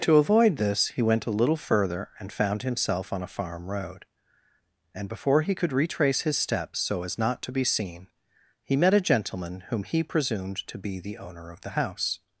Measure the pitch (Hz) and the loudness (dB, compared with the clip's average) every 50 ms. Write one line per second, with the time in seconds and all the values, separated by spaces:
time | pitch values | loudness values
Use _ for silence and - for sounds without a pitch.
0 | - - 156 151 147 175 208 226 233 220 160 113 107 101 101 - - - - - | 6 8 6 6 8 6 6 6 6 6 4 4 0 0 2 0 -2 -2 0 2
1 | 117 110 113 113 - 120 104 107 120 139 160 156 - - 117 104 101 90 87 90 | 4 4 4 2 2 0 2 4 4 4 2 -2 2 2 2 4 4 2 -2 -4
2 | - - _ - 98 92 - - 107 98 104 104 123 131 120 - - - 92 92 | -6 -8 _ -12 -12 -12 -2 0 0 0 0 -2 -2 -4 -2 -2 -2 0 0 -2
3 | 95 - 104 92 92 - - - 95 87 87 82 87 92 101 101 92 87 92 92 | -2 -4 -4 -4 -4 -6 -6 -6 -6 -6 -6 -8 -6 -4 -4 -4 -4 -6 -10 -14
4 | - _ _ _ _ _ _ _ _ _ _ _ _ _ _ _ _ _ _ 95 | -18 _ _ _ _ _ _ _ _ _ _ _ _ _ _ _ _ _ _ -8
5 | 101 95 113 - - 139 139 151 156 190 190 - - 156 135 135 156 - - - | -8 -8 -8 -4 0 2 2 2 2 0 -2 -2 -2 -2 0 0 -2 -2 0 0
6 | 160 139 131 - - 156 143 - - - 117 92 82 - - - - - 104 90 | 0 2 2 0 -2 -2 -2 -2 -2 -2 -2 -4 -4 -6 -6 -8 -4 -2 -2 -4
7 | 90 90 - - 113 117 123 - - - 131 135 127 - - - 104 90 85 87 | -2 -6 -2 -2 0 0 0 -2 -8 -4 -4 -2 -2 0 -2 -2 -4 -6 -8 -12
8 | 95 _ _ _ _ _ _ _ _ _ _ _ _ _ 139 139 165 185 196 208 | -16 _ _ _ _ _ _ _ _ _ _ _ _ _ 2 4 4 4 4 4
9 | 185 - 143 110 101 - - 92 90 85 90 92 - - 123 104 98 - - 165 | 4 4 2 2 2 -2 -6 -6 -6 -6 -8 -10 -6 -4 -4 -4 -2 0 -2 -2
10 | 160 - - 160 139 - 117 98 95 95 98 - - - - 104 92 101 95 92 | -2 0 -2 -2 0 0 -4 -4 -4 -4 -6 -6 -8 -10 -12 -8 -6 -6 -6 -6
11 | 87 101 104 - 98 - 85 85 85 85 85 - - 98 95 151 135 98 - - | -8 -8 -10 -10 -12 -12 -12 -12 -12 -12 -14 -10 -12 -4 -2 -2 -2 -2 -4 -6
12 | - - - - _ _ _ _ | -6 -6 -6 -8 _ _ _ _